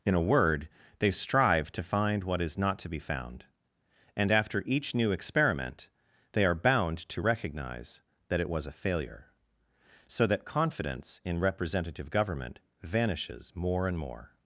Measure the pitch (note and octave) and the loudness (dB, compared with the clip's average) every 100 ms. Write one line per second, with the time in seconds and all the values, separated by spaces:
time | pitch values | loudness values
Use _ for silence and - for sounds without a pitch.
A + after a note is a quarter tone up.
0 | - F2+ E2+ C#3 E2+ D2+ D2+ _ - _ | 2 2 4 4 4 2 -4 _ -20 _
1 | G#2 F2+ - C3+ B2 E2 D2+ - - G#2 | 0 0 0 4 6 4 2 -6 -2 0
2 | G#2 G#2 F#2 F2+ E2 F#2+ G2 F#2+ E2+ D#2+ | 2 0 0 0 0 0 -2 -2 -6 -8
3 | - C#2 B1 B1 - _ _ _ _ _ | -4 -6 -6 -14 -18 _ _ _ _ _
4 | _ - G2+ G#2+ G#2+ G2+ - C3+ - B2 | _ -2 4 4 4 -4 0 -2 0 0
5 | A2+ F#2 - D3+ C#3+ D2 B1+ - - _ | 2 0 0 2 2 0 -4 -10 -20 _
6 | _ _ _ A2 F#2+ E2+ B2 C3 E2+ E2 | _ _ _ 2 4 4 4 4 2 -2
7 | - - G2+ A2+ D#2+ D2 B1+ B1 A#1+ - | -6 -2 0 0 -4 -6 -8 -10 -12 -18
8 | _ _ _ F2 E2 E2 D2 - G2 F2 | _ _ _ -2 0 -2 -4 -4 -2 -2
9 | B1 G#1+ - _ _ _ _ _ _ - | -4 -10 -20 _ _ _ _ _ _ -20
10 | _ - A2 G2 - D3 D#3+ - D2 B1+ | _ 0 2 2 0 0 0 -2 -6 -6
11 | - - - E2+ F#2+ F2+ E2+ G2 E2+ D2+ | -10 -8 -4 2 0 0 -2 0 -2 -8
12 | C#2+ G#2 G#2 D2+ A#1+ - _ _ D#2+ A2 | -2 0 0 -2 -8 -12 _ _ -4 0
13 | A2+ F2 - A#1+ - E2+ F2+ F2+ F#2 F2 | 0 -2 -6 -10 -12 -4 -2 0 0 -2
14 | C#2 A1+ - _ | -6 -10 -16 _